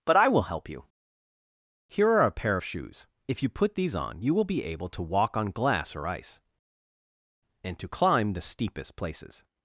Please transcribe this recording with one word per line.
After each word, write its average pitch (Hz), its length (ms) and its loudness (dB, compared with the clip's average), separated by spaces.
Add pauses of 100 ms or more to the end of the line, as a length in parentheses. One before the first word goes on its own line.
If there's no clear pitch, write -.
But 165 120 6
I 220 100 8
will 185 160 4
help 85 240 -6
you. 71 180 -12 (1000)
Here 208 220 2
are 226 160 6
a 104 60 2
pair 101 260 0
of 90 80 0
shoes. 62 440 -10 (200)
If 131 160 -2
you 135 60 0
put - 260 0
these 180 200 -2
on 71 260 -6
you 131 120 0
will 202 140 2
be 185 160 -2
able 82 260 -6
to - 140 -8
walk 90 320 0
on 107 160 -2
glass 110 440 -2
or 76 120 -6
ice, - 340 -8 (1200)
and 92 160 -8
to 95 80 -8
climb 123 460 2
the 87 80 -4
steepest - 560 -6
places. - 480 -10 (200)